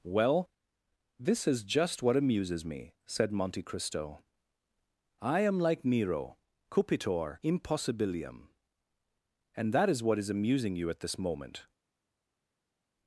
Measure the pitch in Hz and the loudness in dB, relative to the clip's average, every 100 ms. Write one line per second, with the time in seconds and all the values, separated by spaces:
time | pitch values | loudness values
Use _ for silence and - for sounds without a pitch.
0 | 87 101 120 160 180 _ _ _ _ _ | 0 2 2 2 -2 _ _ _ _ _
1 | _ _ 127 233 - 123 101 139 170 - | _ _ 0 2 2 0 0 0 0 2
2 | 123 131 139 107 92 85 80 69 60 _ | 2 4 4 2 0 -2 -4 -8 -12 _
3 | - - 107 101 92 98 - 92 - 80 | -14 -2 0 0 -2 -4 -8 -8 -6 -6
4 | 76 76 _ _ _ _ _ _ _ _ | -8 -12 _ _ _ _ _ _ _ _
5 | _ _ 113 170 208 190 165 165 127 120 | _ _ -2 2 2 2 2 2 2 2
6 | 98 76 64 - _ _ _ - 196 - | 2 0 -4 -14 _ _ _ 0 2 0
7 | 107 87 78 78 156 175 - 156 - 113 | 0 -2 -2 -4 -2 -2 -2 -2 -2 -2
8 | 104 87 69 60 - _ _ _ _ _ | -2 -2 -6 -14 -20 _ _ _ _ _
9 | _ _ _ _ _ - 110 127 202 135 | _ _ _ _ _ -4 0 4 2 2
10 | 113 107 101 101 107 135 110 90 85 80 | 2 2 0 0 2 2 0 -2 -4 -4
11 | 85 - 90 76 65 - - _ _ _ | -6 -4 -4 -4 -10 -16 -20 _ _ _
12 | _ _ _ _ _ _ _ _ _ _ | _ _ _ _ _ _ _ _ _ _